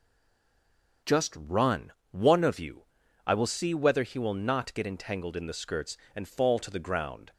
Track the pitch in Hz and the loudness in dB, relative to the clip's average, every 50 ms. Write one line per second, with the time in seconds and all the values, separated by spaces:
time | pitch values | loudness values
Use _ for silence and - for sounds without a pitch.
0 | _ _ _ _ _ _ _ _ _ _ _ _ _ _ _ _ _ _ _ _ | _ _ _ _ _ _ _ _ _ _ _ _ _ _ _ _ _ _ _ _
1 | _ - 143 156 151 - - 85 76 76 90 104 127 131 110 76 58 - - _ | _ 2 2 2 2 -2 -8 -12 -8 -2 2 2 4 4 2 0 -4 -12 -20 _
2 | _ _ - 92 104 139 165 175 170 143 98 - 82 71 60 - - _ _ _ | _ _ -6 4 6 6 6 6 4 0 0 -2 -8 -10 -10 -14 -20 _ _ _
3 | _ _ _ _ _ - 101 104 117 113 - - 170 170 170 156 139 143 135 139 | _ _ _ _ _ 0 2 2 2 0 -2 -4 -2 -2 -2 4 4 4 4 4
4 | 123 - - 135 117 107 101 98 101 117 135 131 - - - - 104 101 95 87 | -2 -2 -4 -4 -2 -2 -2 -2 -2 -2 -2 -2 -4 -6 -6 -6 -4 -4 -6 -8
5 | - - 104 95 87 87 82 87 85 80 76 - - - 87 78 76 - - _ | -6 -6 -6 -6 -6 -6 -6 -6 -6 -6 -8 -8 -8 -4 -4 -6 -4 -6 -12 _
6 | - - _ 107 98 - - - 127 127 120 113 - - 98 92 80 92 92 85 | -16 -14 _ -12 -12 -10 -2 2 2 4 4 2 -2 -6 -8 -8 -4 -2 -2 -2
7 | 76 69 62 53 52 - _ | -2 -4 -8 -14 -18 -20 _